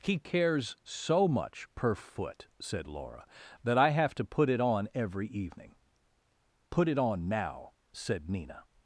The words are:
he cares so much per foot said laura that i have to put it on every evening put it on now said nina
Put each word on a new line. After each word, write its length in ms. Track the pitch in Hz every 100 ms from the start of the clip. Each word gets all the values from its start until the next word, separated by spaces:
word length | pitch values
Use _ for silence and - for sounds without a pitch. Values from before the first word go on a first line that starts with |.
he 140 | - 190
cares 600 | - 175 170 156 117 -
so 440 | - - - 165 196
much 400 | 120 58 - -
per 180 | - 120
foot 540 | 104 - - 87 - - _
said 280 | - 98 76
laura 360 | 73 64 58 - - - -
that 140 | 117 120
i 140 | 147
have 240 | 151 156
to 100 | -
put 240 | 117 - 143
it 100 | 123
on 280 | 123 107 101
every 320 | 131 107 98 104
evening 480 | 101 90 - - _ _ _ _ _ _ _ _ _ _
put 180 | - 165
it 80 | 139
on 320 | 123 95 87
now 440 | 107 87 64 62 _ _
said 340 | - - 95 76
nina 360 | 98 69 - - _